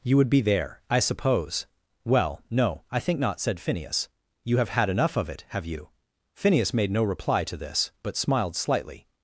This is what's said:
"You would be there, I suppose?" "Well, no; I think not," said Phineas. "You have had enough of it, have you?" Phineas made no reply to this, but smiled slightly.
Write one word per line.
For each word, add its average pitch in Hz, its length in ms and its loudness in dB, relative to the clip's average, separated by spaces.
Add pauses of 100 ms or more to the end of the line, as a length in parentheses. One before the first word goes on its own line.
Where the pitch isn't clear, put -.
"You 127 140 4
would 135 140 4
be 135 100 6
there, 98 480 0
I 123 100 4
suppose?" 117 680 0 (360)
"Well, 101 460 2
no; 117 400 0
I 127 100 -2
think 175 200 -2
not," 107 180 -2
said 101 220 -4
Phineas. 85 480 -4 (380)
"You 117 100 2
have 123 140 2
had 110 180 2
enough 101 300 0
of 87 100 -2
it, - 220 -12
have 92 160 -6
you?" 78 240 -8 (440)
Phineas 151 380 2
made 104 180 2
no 110 140 2
reply 98 400 0
to 80 140 -8
this, - 340 -6 (100)
but 104 140 -6
smiled 113 400 -2
slightly. 82 520 -4 (160)